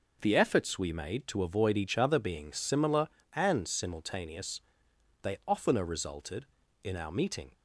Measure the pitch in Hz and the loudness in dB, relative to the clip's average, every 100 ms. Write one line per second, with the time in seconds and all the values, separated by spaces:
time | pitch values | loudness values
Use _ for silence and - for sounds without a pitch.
0 | _ _ 107 117 214 - - - 90 82 | _ _ 4 6 6 4 2 -2 -2 -2
1 | 78 120 - 104 90 104 110 104 98 - | -4 -4 -4 -2 0 4 4 4 0 2
2 | 131 151 98 80 76 - - 139 151 151 | 2 2 0 -6 -8 -8 -2 2 2 2
3 | 156 _ _ 147 196 143 82 - 92 82 | 0 _ _ 0 2 2 0 -4 -4 -6
4 | - 95 82 82 - - _ _ _ _ | -6 -6 -6 -8 -10 -10 _ _ _ _
5 | _ _ - 98 - 202 - 120 85 82 | _ _ -6 -4 -4 -2 2 0 0 -4
6 | 76 73 - 101 139 _ _ _ 101 90 | -6 -10 -8 -10 -10 _ _ _ -8 -6
7 | 78 90 190 - 69 _ | -4 -2 -2 -4 -12 _